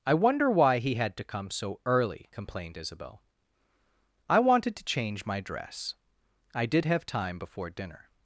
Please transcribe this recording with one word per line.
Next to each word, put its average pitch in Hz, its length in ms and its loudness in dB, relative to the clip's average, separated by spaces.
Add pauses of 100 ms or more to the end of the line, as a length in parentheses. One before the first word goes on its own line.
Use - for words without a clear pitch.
"I 139 80 4
wonder 262 360 4
why 143 300 6
he 127 160 -2
had 110 220 -2
to 107 60 -8
come 98 280 -8
so 101 340 -6
early," 123 460 2
complained 87 460 -10
Isabel. 80 440 -12 (1080)
"I 175 100 6
wanted 247 380 4
to - 60 -16
change 107 420 -4
my 101 160 -2
dress. - 540 -10 (600)
I 120 100 0
did 151 200 2
have 170 200 0
time 92 340 -4
before 87 300 -8
dinner." 87 400 -12 (160)